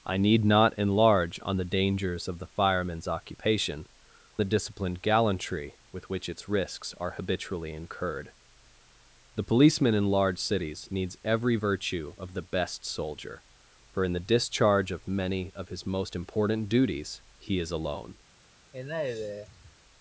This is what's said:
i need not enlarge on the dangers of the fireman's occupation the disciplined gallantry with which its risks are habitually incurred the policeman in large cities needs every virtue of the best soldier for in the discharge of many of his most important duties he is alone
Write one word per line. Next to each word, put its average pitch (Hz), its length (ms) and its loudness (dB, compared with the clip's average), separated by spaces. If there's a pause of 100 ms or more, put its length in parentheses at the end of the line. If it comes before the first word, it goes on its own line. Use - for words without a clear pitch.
i 92 120 0
need 107 260 6
not 107 360 6
enlarge 101 640 4
on 95 140 -2
the 92 80 -2
dangers 95 640 0
of 87 120 -6
the 87 80 -10
fireman's 90 600 0
occupation 82 800 -4 (520)
the 104 60 2
disciplined 95 580 -2
gallantry 98 760 0 (140)
with 92 180 -10
which 92 180 -4
its - 200 -10
risks - 500 -2
are 90 140 -6
habitually 90 600 -4
incurred 78 600 -8 (1040)
the 101 80 -2
policeman 131 500 6
in 104 120 4
large 98 320 2
cities 85 520 -4
needs 92 340 -4
every 113 320 2
virtue 92 640 -2
of 90 160 -12
the 90 80 -4
best - 440 -4
soldier - 580 -8 (480)
for 95 120 0
in 92 100 0
the 87 60 0
discharge 101 720 2
of 85 160 -8
many 95 460 -2
of 95 140 -10
his - 180 -12
most 95 300 -4
important 107 540 -2
duties 107 520 0 (160)
he 92 220 -2
is 85 100 -4
alone 78 460 -6 (1900)